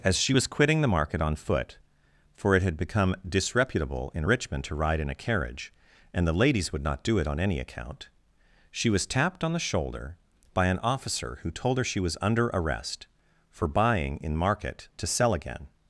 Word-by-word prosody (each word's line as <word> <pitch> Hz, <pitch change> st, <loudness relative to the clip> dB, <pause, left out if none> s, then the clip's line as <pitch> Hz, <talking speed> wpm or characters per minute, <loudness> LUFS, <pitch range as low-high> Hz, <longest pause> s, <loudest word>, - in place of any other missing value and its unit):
As 95 Hz, -2 st, +4 dB
she 135 Hz, -, +4 dB
was 130 Hz, -2 st, +5 dB
quitting 155 Hz, +1 st, +4 dB
the 140 Hz, -8 st, +3 dB
market 75 Hz, +1 st, 0 dB
on 75 Hz, -1 st, +1 dB
foot, -, -, -3 dB, 0.6 s
for 100 Hz, -1 st, +4 dB
it 95 Hz, -, +5 dB
had 95 Hz, -5 st, 0 dB
become 95 Hz, -1 st, 0 dB
disreputable 85 Hz, -7 st, 0 dB
in 80 Hz, -2 st, -3 dB
Richmond 70 Hz, -2 st, 0 dB
to 75 Hz, -, -7 dB
ride 80 Hz, +1 st, 0 dB
in 75 Hz, -, -3 dB
a 65 Hz, -, -4 dB
carriage, 75 Hz, -, -3 dB, 0.4 s
and 85 Hz, -1 st, +1 dB
the 80 Hz, -, +2 dB
ladies 110 Hz, -, +3 dB
would 70 Hz, -, -6 dB
not 70 Hz, -2 st, -3 dB
do 115 Hz, +3 st, +2 dB
it 85 Hz, -, 0 dB
on 75 Hz, +1 st, -3 dB
any 95 Hz, -6 st, 0 dB
account, 65 Hz, -, -12 dB, 0.6 s
she 115 Hz, -, +1 dB
was 100 Hz, -4 st, +2 dB
tapped 175 Hz, +8 st, 0 dB
on 165 Hz, +1 st, 0 dB
the 170 Hz, -, -1 dB
shoulder 80 Hz, -, -3 dB, 0.3 s
by 95 Hz, -1 st, +3 dB
an 95 Hz, 0 st, +1 dB
officer 130 Hz, +4 st, -2 dB
who 85 Hz, -, -5 dB
told 125 Hz, +10 st, -1 dB
her 125 Hz, -, +2 dB
she 105 Hz, -, -1 dB
was 90 Hz, -1 st, -2 dB
under 115 Hz, +5 st, +2 dB
arrest, 95 Hz, -8 st, -3 dB, 0.4 s
for -, -, -3 dB
buying 85 Hz, -5 st, +2 dB
in 80 Hz, -2 st, -4 dB
market 100 Hz, +5 st, -2 dB
to -, -, -5 dB
sell -, -, +3 dB
again. -, -, -6 dB
95 Hz, 200 wpm, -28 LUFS, 75-115 Hz, 0.6 s, was